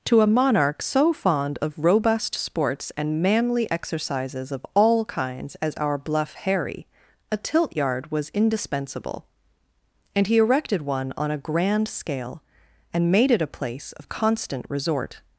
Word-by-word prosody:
To 230 Hz, -2 st, +6 dB
a 215 Hz, -, +5 dB
monarch 215 Hz, -, +4 dB
so 295 Hz, +5 st, +3 dB
fond 145 Hz, -, 0 dB
of 150 Hz, +1 st, -2 dB
robust 215 Hz, +7 st, +3 dB
sports 145 Hz, -4 st, -2 dB
and 155 Hz, +1 st, -1 dB
manly 230 Hz, +4 st, +2 dB
exercises 135 Hz, -5 st, -4 dB
of 135 Hz, -2 st, -6 dB
all 225 Hz, +2 st, +5 dB
kinds 130 Hz, -, -6 dB
as 155 Hz, -1 st, -2 dB
our 145 Hz, -1 st, -1 dB
bluff 155 Hz, +1 st, -3 dB
Harry, 190 Hz, 0 st, -3 dB, 0.4 s
a 215 Hz, -, 0 dB
tilt 310 Hz, -, 0 dB
yard 135 Hz, 0 st, -1 dB
was 155 Hz, -1 st, -3 dB
indispensable; 205 Hz, -11 st, -2 dB, 0.9 s
and 200 Hz, 0 st, +4 dB
he 225 Hz, +3 st, +3 dB
erected 225 Hz, -, +3 dB
one 135 Hz, -2 st, -3 dB
on 150 Hz, +2 st, -2 dB
a 150 Hz, -, -2 dB
grand 185 Hz, +9 st, 0 dB
scale, 135 Hz, -, -6 dB, 0.5 s
and 170 Hz, 0 st, +2 dB
made 235 Hz, +8 st, +5 dB
it 235 Hz, -8 st, +4 dB
a -, -, +1 dB
place 135 Hz, -2 st, -8 dB
of 145 Hz, -, -18 dB
constant 220 Hz, -, -1 dB
resort. 140 Hz, 0 st, -3 dB
160 Hz, 150 wpm, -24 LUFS, 140-220 Hz, 0.9 s, To